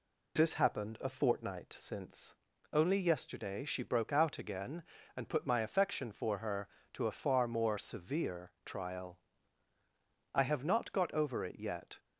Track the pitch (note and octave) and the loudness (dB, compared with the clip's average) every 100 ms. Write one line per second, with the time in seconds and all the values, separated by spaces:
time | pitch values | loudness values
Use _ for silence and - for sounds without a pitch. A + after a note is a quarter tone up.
0 | _ _ _ - D#3+ - C3+ - G#2 A2 | _ _ _ 2 2 4 2 2 -4 -4
1 | D#3+ - C3 - G#2+ F#2 - - - G#2 | -6 2 4 4 0 -6 -10 -12 -8 -8
2 | F#2+ - - - _ _ _ D#3 E3 G3 | -8 -8 -10 -12 _ _ _ 0 2 2
3 | F3 D#3 - A#2 G2+ G2+ C3+ - A#2+ A#2+ | 2 2 -2 -6 -4 -4 -4 -4 0 0
4 | A2 C#3+ D#3+ - G#2 F#2+ G2+ E3+ - - | 2 2 2 0 -4 -4 -4 -6 -10 -20
5 | - - A#2 F3 - A#2+ A2 - G3 - | -12 -10 -2 0 2 2 2 2 2 0
6 | A#2+ - A2+ G2 A2 G2+ G2+ - _ - | -6 -2 -2 0 0 -2 -4 -14 _ -2
7 | A2+ - D3 C3 A#2+ A#2 A2+ G#2 - G#2+ | -2 0 2 2 2 2 2 0 -4 -10
8 | F2+ D3+ B2+ F2 F#2 _ - G#2+ F2+ F#2 | -4 -2 -2 -4 -10 _ -8 -4 -4 -4
9 | F#2 F2+ _ _ _ _ _ _ _ _ | -6 -12 _ _ _ _ _ _ _ _
10 | _ _ _ - C3+ D3 D3 G#3+ - G3 | _ _ _ 0 2 0 2 0 2 -2
11 | F3+ D3+ D3 A#2+ F#2 - G#2 F2 - - | 0 0 0 0 -4 -4 -4 -4 -8 -18
12 | _ | _